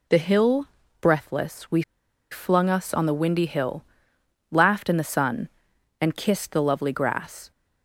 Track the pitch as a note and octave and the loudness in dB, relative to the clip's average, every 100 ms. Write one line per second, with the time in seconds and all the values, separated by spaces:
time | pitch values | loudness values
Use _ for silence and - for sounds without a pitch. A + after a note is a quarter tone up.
0 | _ E3+ E3 G3+ A3+ C4+ C#4+ _ _ _ | _ 2 4 2 4 0 -4 _ _ _
1 | E3+ D#3 - C#3 D#3 - - E3 D#3 _ | 2 2 -2 -6 -6 -10 -2 -2 -2 _
2 | _ _ _ - - F3+ F#3 F#3 - - | _ _ _ -12 0 2 2 0 -2 -2
3 | D#3+ D3 E3 E3+ E3+ D3 B2+ B2+ _ _ | 0 0 0 0 -2 -2 -4 -6 _ _
4 | _ _ _ _ _ D#3+ F3+ G#3 - E3+ | _ _ _ _ _ 4 4 2 -2 -2
5 | D3+ - C3+ A#2+ - _ _ _ _ _ | 0 -2 -2 -4 -8 _ _ _ _ _
6 | D#3+ - - G3 - D#3 D3 C#3 C#3+ C3 | -4 -2 -2 -2 -2 -2 0 0 -2 -2
7 | C3 - - - - _ _ _ | -2 -2 -8 -20 -20 _ _ _